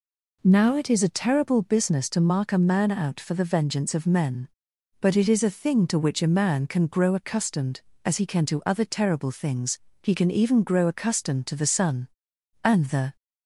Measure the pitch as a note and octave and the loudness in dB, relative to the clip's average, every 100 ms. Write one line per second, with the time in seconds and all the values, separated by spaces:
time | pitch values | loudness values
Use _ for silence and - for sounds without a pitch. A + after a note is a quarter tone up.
0 | _ _ _ _ F#3+ G3 A3+ C#4+ C#4+ A3 | _ _ _ _ 4 4 4 0 0 0
1 | F#3+ - A3+ C#4+ C#4+ B3 F#3 A3 - D3 | 0 -2 0 0 2 -2 0 -2 0 -2
2 | B2+ F3 E3+ F#3 G#3 F#3+ F3+ F#3 G#3 G3+ | -2 0 2 0 0 2 2 2 0 -2
3 | D3 - - F3 F3 F3 D3 C#3 D3+ E3 | -4 -6 -8 -4 0 0 0 -2 -4 -2
4 | F3 F3+ C#3+ B2 B2+ _ _ _ _ _ | 0 0 0 -4 -12 _ _ _ _ _
5 | G3 G3 G3 A3 A3 - D4+ C4 E3+ E3 | 0 2 2 2 0 -2 -2 0 2 2
6 | D3+ - E3 F3+ G3+ C#3 C#3 F3+ D#3+ F3+ | 0 0 0 2 0 -2 -2 -2 0 2
7 | F#3 F#3+ - A3 - D3+ C3 C3 - - | 0 0 -4 -6 -4 -6 -6 -8 -16 -8
8 | F3+ D#3+ G3 F3+ D3+ D3 - F#3+ A3 - | -4 -2 -2 0 0 -2 -2 -2 -2 -2
9 | G3+ D3+ C3+ - D3+ B2 B2 - - _ | -2 0 -4 -6 -6 -4 -4 -8 -12 _
10 | - F3+ F3 G#3 A3+ B3 F#3 F3+ E3+ - | -2 2 2 2 2 2 2 2 2 0
11 | A3+ A3 - C3 B2+ C#3+ D3+ - F3+ B2+ | -4 -4 -2 -4 -4 -4 -2 0 0 -2
12 | B2+ _ _ _ _ _ A3 G#3 C#3 C#3 | -8 _ _ _ _ _ 2 2 2 -2
13 | C3+ - _ _ | -4 -8 _ _